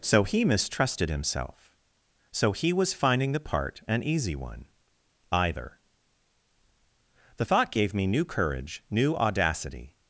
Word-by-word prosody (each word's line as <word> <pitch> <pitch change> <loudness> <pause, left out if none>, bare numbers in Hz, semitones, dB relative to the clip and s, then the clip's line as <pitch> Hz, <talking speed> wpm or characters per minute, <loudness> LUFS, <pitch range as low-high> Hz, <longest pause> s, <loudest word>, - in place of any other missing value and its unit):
So 105 -2 +5
he 215 - +1
mistrusted 105 - +1
himself; 75 -2 -5 0.5
so 105 - +2
he 165 - 0
was 190 +1 +2
finding 135 -3 +2
the 155 - -1
part 75 - -4
an 110 +2 +1
easy 145 - -1
one, 65 -2 -12 0.7
either! 85 -8 -1 1.6
The - - -1
thought - - +3
gave 105 -2 +1
me 100 -1 0
new 135 - +1
courage, 75 - -4
new 135 +9 +2
audacity. 80 - -1
105 Hz, 130 wpm, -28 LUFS, 80-135 Hz, 1.6 s, So